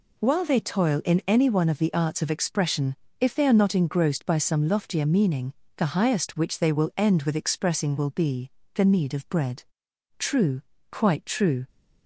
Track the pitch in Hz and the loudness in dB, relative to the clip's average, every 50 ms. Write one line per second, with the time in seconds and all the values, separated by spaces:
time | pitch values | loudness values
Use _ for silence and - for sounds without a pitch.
0 | _ _ _ _ 214 233 294 349 359 302 277 226 - - - 202 175 156 147 147 | _ _ _ _ -2 0 0 0 0 0 0 0 0 -2 -2 0 2 2 2 0
1 | - 175 170 190 - - 214 240 277 269 208 190 170 165 151 - 160 156 - 170 | 0 0 0 0 2 2 2 2 2 2 2 2 0 0 0 0 -2 -2 0 -2
2 | 165 160 - - 165 147 156 - - - _ 208 180 160 - - 139 135 135 _ | -2 -2 -2 -4 -4 -4 -2 -4 -6 -4 _ -2 -2 0 -2 -2 -2 -4 -4 _
3 | - - _ _ 254 254 - - 294 277 240 214 208 196 - 185 175 156 - 180 | -16 -20 _ _ -4 -2 0 0 2 4 4 4 4 2 2 0 0 0 0 0
4 | 170 147 139 - - - 165 156 - - 165 151 151 156 - 165 - - - 156 | 0 0 0 -2 -4 -2 -2 -2 0 0 0 0 0 0 -2 -2 -4 -4 -4 -2
5 | 147 151 165 196 214 185 151 131 127 135 - - - - _ - 170 143 143 175 | 0 2 2 2 2 2 0 -2 -4 -8 -10 -12 -20 -20 _ -4 -4 -2 0 0
6 | 208 262 254 175 - - - 151 160 - - - 170 160 151 147 156 160 _ - | 0 0 0 -2 -4 -6 -4 -4 -4 -4 -2 -2 0 0 2 0 0 -2 _ 0
7 | 208 214 190 165 135 151 147 156 - - - - - 180 160 - - 147 143 139 | 2 2 2 2 0 -2 -4 -2 -4 -4 -6 -2 -2 -2 -2 -2 -2 -2 -2 -2
8 | 147 143 - - 170 147 131 123 127 - - - - _ _ - 196 196 196 185 | -4 -4 -2 -2 -2 -2 -2 -4 -8 -10 -16 -20 -20 _ _ 2 2 4 4 2
9 | 147 131 143 143 - _ - 170 139 127 127 - - _ _ _ _ _ _ _ | 0 -2 -4 -8 -6 _ -2 -2 -2 -2 -4 -8 -14 _ _ _ _ _ _ _
10 | _ _ _ _ - - - 269 202 143 131 135 _ _ _ _ _ _ - - | _ _ _ _ -6 -2 0 2 2 2 0 -4 _ _ _ _ _ _ -6 0
11 | 226 202 156 - _ - - - 214 170 135 123 131 - _ _ _ _ _ _ | 2 2 2 0 _ -10 -4 0 0 0 0 -2 -6 -10 _ _ _ _ _ _
12 | _ | _